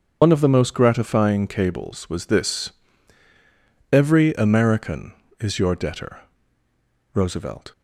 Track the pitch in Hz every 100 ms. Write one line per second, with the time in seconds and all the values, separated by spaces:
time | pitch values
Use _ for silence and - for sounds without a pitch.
0 | _ _ 160 151 147 131 120 - 120 117
1 | 110 110 104 101 98 - 92 87 50 -
2 | - 85 - 101 - - - _ _ _
3 | _ _ _ _ _ _ _ _ _ 135
4 | 143 160 156 - 107 110 113 110 - 71
5 | - _ _ _ 104 - 90 87 76 -
6 | - - _ _ _ _ _ _ _ _
7 | _ 104 92 85 64 57 - _